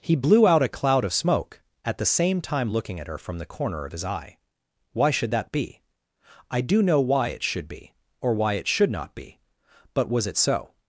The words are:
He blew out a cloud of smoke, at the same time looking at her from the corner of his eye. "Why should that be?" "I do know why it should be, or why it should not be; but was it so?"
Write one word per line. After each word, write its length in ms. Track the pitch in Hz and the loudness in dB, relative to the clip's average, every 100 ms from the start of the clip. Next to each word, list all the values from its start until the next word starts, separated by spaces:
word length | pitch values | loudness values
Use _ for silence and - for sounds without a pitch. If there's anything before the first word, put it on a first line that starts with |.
He 120 | - | 2
blew 320 | 156 135 220 214 | 2 6 6 8
out 160 | 160 | 6
a 40 | 135 | 2
cloud 380 | - 139 135 | 0 2 2
of 80 | 104 | 2
smoke, 480 | - 175 123 - - _ _ | -2 0 0 -2 -16 _ _
at 140 | 117 110 | -6 -2
the 80 | 107 | -2
same 340 | - 175 185 | 0 0 0
time 320 | - 143 117 | -2 -2 0
looking 280 | 110 - 87 | -2 -4 -10
at 60 | 76 | -8
her 100 | 78 | -10
from 200 | - 85 | -8 -8
the 80 | 80 | -8
corner 400 | - 135 80 71 | -6 -4 -4 -6
of 60 | |
his 140 | 85 92 | -6 -6
eye. 320 | 95 - _ _ _ _ _ _ | -6 -10 _ _ _ _ _ _
"Why 180 | 110 147 | 0 0
should 200 | 139 117 | 0 -2
that 200 | 113 - | -2 -2
be?" 300 | 151 110 - _ _ _ _ _ - _ | -4 -6 -10 _ _ _ _ _ -20 _
"I 120 | 123 | -4
do 200 | 123 208 | 0 2
know 200 | 190 147 | 4 2
why 260 | 127 135 120 | 2 0 0
it 140 | 64 | -4
should 240 | - 92 78 | -6 -6 -8
be, 260 | 82 - _ _ _ | -14 -16 _ _ _
or 120 | 127 | -2
why 200 | 107 107 | 2 0
it 140 | 101 - | 0 -2
should 220 | - 196 | 0 0
not 240 | 92 71 | 0 -8
be; 260 | - - _ _ _ _ _ _ | -12 -16 _ _ _ _ _ _
but 140 | - 117 | -4 0
was 160 | 120 104 | -2 -2
it 120 | - | -2
so?" 340 | - 117 - _ | 0 -2 -4 _